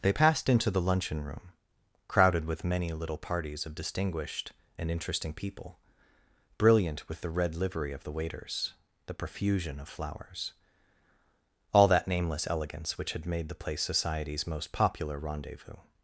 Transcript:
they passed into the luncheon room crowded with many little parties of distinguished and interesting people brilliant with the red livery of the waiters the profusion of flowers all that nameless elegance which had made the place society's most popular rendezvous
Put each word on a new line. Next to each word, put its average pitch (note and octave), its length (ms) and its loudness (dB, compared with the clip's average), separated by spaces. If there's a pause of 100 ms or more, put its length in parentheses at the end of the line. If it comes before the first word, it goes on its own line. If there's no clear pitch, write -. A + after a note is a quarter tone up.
they G2 120 4
passed D#3 360 4
into A#2+ 220 6
the F#2 100 2
luncheon F2 440 0
room D2 280 -10 (560)
crowded F2 380 6
with D#2+ 180 -4
many F2+ 280 0
little D#2+ 260 -4
parties D#2 480 -6
of D#2 80 -10
distinguished E2 760 -4 (260)
and E2 120 -2
interesting E2 440 -4
people - 440 -8 (800)
brilliant G#2 520 6
with D#2+ 120 -8
the E2+ 100 -4
red E2+ 240 0
livery E2 380 -2
of C#2 120 -10
the D2+ 80 -6
waiters - 640 -6 (340)
the F2+ 60 -6
profusion E2+ 680 -2
of C#2+ 80 -12
flowers - 680 -8 (1160)
all G2+ 140 10
that F#2 220 4
nameless F2 420 0
elegance D#2 480 -4
which - 140 -4
had E2 160 -6
made E2 200 -2
the D#2+ 60 -6
place D#2 260 -6
society's D#2 640 -2
most D#2 280 -6
popular D2+ 480 0
rendezvous D2 580 -8 (260)